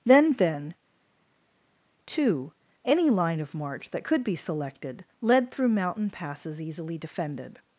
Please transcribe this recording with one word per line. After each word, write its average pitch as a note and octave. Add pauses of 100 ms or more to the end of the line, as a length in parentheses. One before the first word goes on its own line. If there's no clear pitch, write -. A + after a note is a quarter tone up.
Then C#4+
then, D#3+ (1300)
too, D#3+ (320)
any D#4
line E3+
of D3+
march C#3+
that -
could D#4
be G3+
selected C#3+ (160)
led B3
through B3+
mountain G#3
passes D#3
easily D#3+
defended. D3 (180)